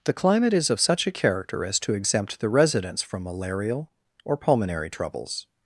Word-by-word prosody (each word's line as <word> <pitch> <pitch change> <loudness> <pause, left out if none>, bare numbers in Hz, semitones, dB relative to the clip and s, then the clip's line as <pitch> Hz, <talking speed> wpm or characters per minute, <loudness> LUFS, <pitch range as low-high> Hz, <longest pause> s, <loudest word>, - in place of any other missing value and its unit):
The - - +2
climate 215 +5 +3
is 170 -6 +3
of - - +1
such 170 +1 +4
a 195 - -1
character 95 - -1
as 95 +1 +1
to 110 - -2
exempt 100 0 -1
the 110 - -1
residents 120 - +3
from 95 -3 -9
malarial 95 - -5 0.3
or 145 - 0
pulmonary 100 - 0
troubles. - - -7
110 Hz, 180 wpm, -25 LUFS, 95-155 Hz, 0.3 s, such